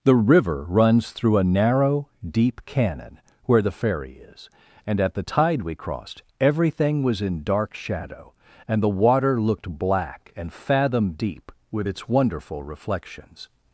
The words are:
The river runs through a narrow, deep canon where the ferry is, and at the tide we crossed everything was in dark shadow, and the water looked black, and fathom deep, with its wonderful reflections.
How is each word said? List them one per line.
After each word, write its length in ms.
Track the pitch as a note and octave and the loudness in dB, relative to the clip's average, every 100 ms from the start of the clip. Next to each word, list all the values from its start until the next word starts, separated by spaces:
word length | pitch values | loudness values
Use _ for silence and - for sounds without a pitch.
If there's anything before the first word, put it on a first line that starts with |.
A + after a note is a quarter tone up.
The 120 | C#3+ | 6
river 500 | B2+ G#2+ F3 G2+ C#2+ D#2+ | 4 6 4 4 -6 -2
runs 440 | F#2+ A2+ A2+ - | 2 6 4 2
through 260 | - A2+ G#2+ | -2 2 4
a 60 | |
narrow, 640 | F#2 F#2 A2+ C3 C#3 C#3+ C#3+ _ F2 | 4 2 2 2 0 0 -6 _ -6
deep 340 | A2+ A#2+ - | 0 0 -2
canon 540 | - C3+ G#2+ C#2 - - _ _ | -6 -2 -2 -4 -14 -20 _ _
where 160 | - A#2 | 2 2
the 100 | G2+ | 2
ferry 420 | - A#2 E2 C2 | -2 -4 -4 -8
is, 360 | C2+ - - - _ _ _ - | -16 -20 -20 -20 _ _ _ -4
and 120 | G#2 | 0
at 140 | F#2 | 0
the 80 | - | -2
tide 420 | F#2 - D#3+ D3+ | -4 0 0 0
we 120 | E2 D#2 | -4 -8
crossed 460 | - B1+ G#1+ - _ _ | -8 -10 -12 -20 _ _
everything 640 | C3+ D3+ E3 - D3+ D3+ | 0 2 -2 0 -2 0
was 160 | C3 G2+ | -2 -2
in 240 | G2+ E2+ | -2 -4
dark 300 | D#2 G2+ G#2+ | -2 -2 -2
shadow, 580 | - - F2 - - - _ _ - - | -8 -8 -8 -8 -16 -20 _ _ -20 -4
and 160 | A2 | 0
the 60 | G#2+ | 0
water 540 | F#2+ A2+ C3 C3+ B2 | 4 4 4 2 0
looked 260 | A2 G#2 F#2 | 0 -2 -6
black, 640 | D2+ F#2 F#2+ D#2 - _ - | -6 -2 -2 -4 -12 _ -12
and 160 | E2 | -12
fathom 600 | - - C3+ C#3 A#2+ G2+ D#2 | -12 0 0 2 0 -2 -2
deep, 320 | A2 C#2 - - _ | -6 -6 -18 -20 _
with 160 | G#2+ | -6
its 240 | G2+ F#2 - | -6 -6 -2
wonderful 520 | B2 B2+ D#2 - D2+ | 0 0 -2 -10 -12
reflections. 840 | C#2+ D2+ - F#2+ - - - - - _ _ | -10 -12 -6 -6 -6 -20 -20 -20 -20 _ _